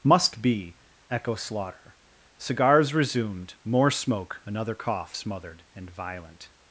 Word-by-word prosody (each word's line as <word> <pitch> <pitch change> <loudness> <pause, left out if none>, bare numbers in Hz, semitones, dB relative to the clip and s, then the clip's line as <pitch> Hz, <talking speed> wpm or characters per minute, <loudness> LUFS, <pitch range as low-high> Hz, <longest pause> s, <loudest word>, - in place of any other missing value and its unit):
Must 145 -5 +6
be," 105 -9 0 0.3
echo 115 -1 -2
Slaughter. 100 -4 -8 0.4
Cigars 145 0 +5
resumed 115 - -1
more 125 +5 +5
smoke 125 -9 -2
another 110 +2 -4
cough - - -5
smothered, 85 -5 -8
and 90 -2 -14
violent. 85 -1 -12
110 Hz, 115 wpm, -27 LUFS, 90-125 Hz, 0.4 s, Must